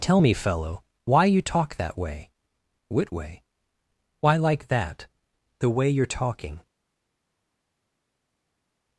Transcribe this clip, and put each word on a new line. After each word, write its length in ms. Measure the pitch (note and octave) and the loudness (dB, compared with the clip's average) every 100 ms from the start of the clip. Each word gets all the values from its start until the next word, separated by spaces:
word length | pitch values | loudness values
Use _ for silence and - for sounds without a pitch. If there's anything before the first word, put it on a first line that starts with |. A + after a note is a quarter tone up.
"Tell 180 | - F#3+ | 4 4
me, 160 | D3 | 4
fellow, 480 | F#2+ G2+ E2 D#2 - _ _ | 2 -2 -4 -6 -10 _ _
why 220 | - C#3 | 2 4
you 160 | F#3+ F#3+ | 6 2
talk 340 | - E3+ D#3 | 2 -2 -2
that 220 | - E2 - | -6 -6 -6
way?" 340 | E2 D2 - _ _ _ _ _ _ | -6 -8 -14 _ _ _ _ _ _
"Whitway?" 520 | G#2+ - E2+ D#2+ F2 _ _ _ _ _ _ _ _ | -4 -4 -8 -10 -14 _ _ _ _ _ _ _ _
"Why, 160 | D3+ D#3+ | 2 2
like 320 | D#3+ D3+ - | 2 -2 -2
that. 380 | B2 D#2+ D#2+ - _ _ _ _ _ | -2 -2 -10 -18 _ _ _ _ _
The 100 | B2+ | -2
way 200 | A#2 C#3 | 0 0
you're 260 | C#3 B2 | 0 -2
talking." 460 | - B2 A2+ E2 D#2+ _ _ _ _ _ _ _ _ _ _ _ _ _ _ _ _ _ _ _ _ _ _ _ | -2 -4 -6 -12 -14 _ _ _ _ _ _ _ _ _ _ _ _ _ _ _ _ _ _ _ _ _ _ _